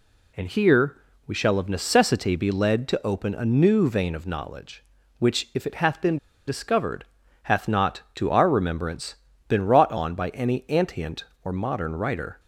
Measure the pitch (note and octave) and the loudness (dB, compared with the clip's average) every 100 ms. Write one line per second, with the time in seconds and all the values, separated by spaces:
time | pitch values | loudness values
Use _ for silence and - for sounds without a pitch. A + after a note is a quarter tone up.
0 | _ _ _ - F2+ - G3+ B2+ C#3+ - | _ _ _ -10 -4 2 6 6 4 -6
1 | _ _ - - A2+ G2 F#2+ F#2 - A#3+ | _ _ -10 0 2 2 -2 -6 2 4
2 | A#3+ A2+ G2+ F2+ G2 G2 G#2 A2 B2+ - | 4 0 0 0 0 0 2 0 -2 -4
3 | A2 G2 G#2 G2 A2+ B2+ F#3 A3 D#3 G#2+ | -2 -4 -4 -4 0 4 4 4 2 0
4 | F2 D#2+ F2+ D#2+ G#1 C#2 - - _ _ | -2 -4 -6 -8 -8 -14 -18 -20 _ _
5 | _ _ A#2+ - - B2+ C#3+ - D#3+ - | _ _ 0 0 -6 -6 -6 -2 -2 0
6 | F3 D#3 _ _ - C3+ - A3+ G2+ G#1 | -2 -2 _ _ -10 -10 -2 -2 -2 -8
7 | - _ _ _ - G#2 - G#2 G2 - | -14 _ _ _ 0 0 2 0 0 -2
8 | _ - F#2+ G2+ F3+ B2 F2+ E2 E2+ E2+ | _ -6 0 2 4 2 0 -4 -6 -8
9 | - - _ _ _ G#2+ G2 C3+ D#3 - | -12 -16 _ _ _ 0 4 4 4 0
10 | D#2+ F2+ F2+ - B2 B2 - D#3 F3+ - | -4 -4 -6 -4 -2 -2 -2 -2 -2 -4
11 | D#2 - - _ F#2 F#2 A2+ C3+ D#2+ D#2+ | -8 -10 -16 _ -8 -6 -4 -4 -4 -4
12 | A2+ F#2 - - | -4 -4 -8 -12